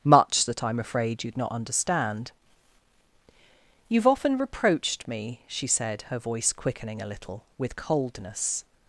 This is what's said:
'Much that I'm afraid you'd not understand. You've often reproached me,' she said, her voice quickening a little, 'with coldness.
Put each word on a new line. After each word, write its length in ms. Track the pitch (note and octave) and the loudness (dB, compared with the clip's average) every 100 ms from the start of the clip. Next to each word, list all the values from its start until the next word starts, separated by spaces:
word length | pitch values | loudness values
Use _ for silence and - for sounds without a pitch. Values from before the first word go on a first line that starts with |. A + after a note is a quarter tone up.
'Much 420 | C#3+ C#3+ - - | 10 8 8 0
that 180 | - A#2 | -2 -2
I'm 160 | A#2 A#2 | -2 -2
afraid 440 | A2+ B2 A2+ A#2 | -2 -2 -2 -2
you'd 140 | A#2 C3 | -6 -4
not 140 | A2+ | -4
understand. 800 | A#2 A2 - - E3+ A2 G#2+ B2 _ _ _ _ _ _ _ _ _ - _ - _ _ _ _ | -4 -4 -2 0 0 0 -4 -10 _ _ _ _ _ _ _ _ _ -20 _ -20 _ _ _ _
You've 200 | A3+ A#3+ | 4 6
often 300 | C4+ C#4+ C4 | 4 2 0
reproached 720 | C4+ - A3 D#3+ - - - | -2 2 4 4 0 -6 -6
me,' 340 | A2+ A2 B2 - | -6 -6 -10 -12
she 200 | - C3 | -8 -2
said, 360 | - A2+ G#2+ - | 0 0 -4 -6
her 80 | B2 | -6
voice 340 | A#2 A#2 - | -4 -2 -2
quickening 500 | - C3+ - A2 G#2+ | -2 -4 -4 -10 -8
a 60 | G#2 | -8
little, 360 | G#2 - G2 _ - | -10 -12 -14 _ -6
'with 180 | B2+ - | -6 -6
coldness. 880 | - D#3 B2+ - F#2 G#2 - - - _ | 0 0 0 -6 -12 -6 -4 -6 -10 _